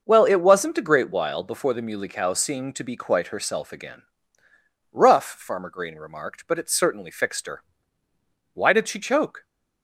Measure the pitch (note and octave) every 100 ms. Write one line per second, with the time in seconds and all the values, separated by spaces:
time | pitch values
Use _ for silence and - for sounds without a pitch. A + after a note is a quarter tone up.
0 | - A3 G3+ F#3+ F3+ G3 D#4 E4 F#3 D3
1 | G#2 F2+ D2+ D2 F#2+ A2 C#3 A#2+ A2+ G#2
2 | G2 - F#2 F#2+ - C3+ C3+ - B2 A#2
3 | - F#2+ E2+ G2+ - E2 - - C#2+ B1
4 | _ _ _ _ _ _ _ _ _ A#2
5 | A#3 D3+ - - - F#2+ F2+ F#2 E2+ D#2
6 | D#2 D2+ D#2+ - - E3 - - E3+ G#2
7 | E2+ - B2 - - C#2+ _ _ _ _
8 | _ _ _ _ _ - A#2 G3+ - G#3
9 | - C#4 - - _ _ _ _